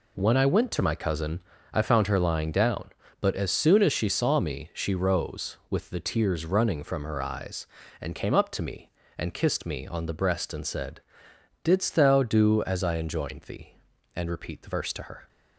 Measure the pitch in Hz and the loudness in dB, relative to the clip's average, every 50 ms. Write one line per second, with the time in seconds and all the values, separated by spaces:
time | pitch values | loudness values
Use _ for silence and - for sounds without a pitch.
0 | _ _ _ 98 95 107 120 131 135 139 147 214 254 - - - 101 80 76 - | _ _ _ 0 2 4 4 4 4 4 4 2 2 2 0 0 0 0 0 0
1 | - 80 78 76 78 76 82 90 _ _ - _ _ _ - 107 110 - 127 110 | -2 -2 -2 0 -2 -2 -4 -4 _ _ -20 _ _ _ -2 -2 2 4 4 4
2 | 101 101 104 92 90 85 82 80 78 78 76 95 110 120 104 80 - - _ _ | 4 4 2 2 2 2 2 0 -2 0 2 2 2 2 0 -4 -8 -14 _ _
3 | _ - _ _ - 98 - - 101 92 - - - 151 190 220 208 156 - - | _ -20 _ _ -2 0 0 0 -2 -2 -2 0 4 4 4 6 4 2 0 0
4 | 113 98 - - 120 127 151 147 98 78 69 69 76 - _ - - - 95 87 | -2 -2 0 0 0 0 2 2 0 -2 -4 -6 -10 -12 _ -6 -2 -2 0 0
5 | 92 95 95 87 78 - - - - - - _ _ _ 98 90 - - 90 87 | 2 2 2 2 0 -2 -8 -10 -10 -12 -12 _ _ _ -4 -4 -4 -4 -8 -6
6 | - - - 113 110 98 90 78 80 80 90 104 120 110 85 73 73 - 92 76 | -6 -2 0 0 2 2 0 0 -2 0 2 2 2 2 0 -4 -4 -6 -6 -4
7 | 73 78 76 69 67 69 67 - - - - - - _ - - - - - - | -4 -4 -4 -4 -4 -4 -6 -6 -8 -10 -12 -12 -14 _ -20 -20 -20 -20 -16 -10
8 | - 82 80 - - 104 127 185 202 - - - 82 67 55 - - _ _ _ | -8 -8 -6 -4 -2 2 2 2 0 0 -4 -6 -6 -6 -6 -10 -16 _ _ _
9 | _ _ _ - - 90 - - - 156 - - - 82 76 64 65 - - 82 | _ _ _ -6 -6 -4 -2 0 0 0 0 -2 -4 -4 -6 -6 -6 -4 -4 -4
10 | 82 80 80 - 95 92 87 - - - - 76 73 - - 78 67 65 80 - | -2 -4 -2 0 0 0 0 -2 -4 -8 -8 -8 -6 -6 -4 -4 -6 -6 -10 -14
11 | _ _ _ - - - - _ _ _ _ _ _ 160 185 185 - - - 170 | _ _ _ -20 -20 -20 -20 _ _ _ _ _ _ 2 2 2 2 -2 2 4
12 | 143 139 139 139 131 110 110 110 107 107 107 107 - - 95 87 92 87 82 82 | 6 6 6 4 4 4 4 6 6 6 4 2 2 0 -2 0 0 0 0 0
13 | 82 80 82 82 73 64 - - - - 50 - - - - _ _ _ _ _ | -2 -2 -2 -2 -4 -4 -6 -10 -12 -12 -12 -12 -12 -18 -20 _ _ _ _ _
14 | _ _ _ 90 87 82 85 - - - 80 - - - - 82 - - - - | _ _ _ -4 -4 -4 -4 -6 -6 -10 -10 -12 -8 -6 -4 -4 -4 -4 -6 -8
15 | 82 - - - - _ _ _ _ _ _ | -10 -12 -14 -16 -16 _ _ _ _ _ _